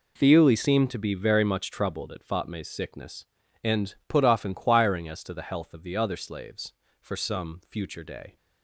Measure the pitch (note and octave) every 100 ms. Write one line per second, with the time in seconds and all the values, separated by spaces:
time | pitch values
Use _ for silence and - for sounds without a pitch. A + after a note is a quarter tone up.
0 | _ - C#3 D#3+ D3+ A2 - C#3 C3+ A2+
1 | G#2 F#2+ G#2+ G#2+ G#2+ F#2+ - - G2+ D#2+
2 | D#2 D2+ _ F#2+ - E2 D2+ - F#2 -
3 | C2 - _ _ _ _ A2 A2 G2 -
4 | _ D3+ C3 A2+ G2 F#2 - A#2 A2+ F2
5 | E2 D#2+ - D#2+ - F2 E2 E2 F2 F#2+
6 | A2 F2 - D2 A1 A1 - _ _ _
7 | _ G2 - G2 E2+ E2+ _ A2 F#2+ -
8 | D2+ C#2 - _ _ _